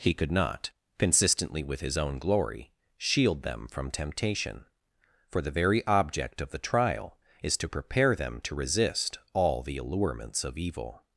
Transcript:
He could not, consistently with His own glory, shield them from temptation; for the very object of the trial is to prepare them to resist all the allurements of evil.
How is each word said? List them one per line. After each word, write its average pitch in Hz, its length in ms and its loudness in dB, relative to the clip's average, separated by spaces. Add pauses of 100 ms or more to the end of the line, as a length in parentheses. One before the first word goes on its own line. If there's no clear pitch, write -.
He 82 140 4
could 76 160 0
not, 85 400 0 (260)
consistently 87 640 2
with 69 200 -4
His 67 140 -2
own 71 220 0
glory, 69 540 0 (260)
shield 95 460 2
them 57 260 -6
from 67 220 -6
temptation; 76 760 -4 (640)
for 87 140 0
the 73 80 -2
very 90 380 4
object 78 520 2
of 69 120 -6
the 71 120 -8
trial 107 540 0 (240)
is - 140 0
to - 180 -6
prepare 127 400 2
them 60 280 -4
to - 120 -6
resist 76 640 0 (160)
all 73 300 2
the 71 120 -4
allurements 64 680 -2
of 65 120 -6
evil. 82 460 -8 (160)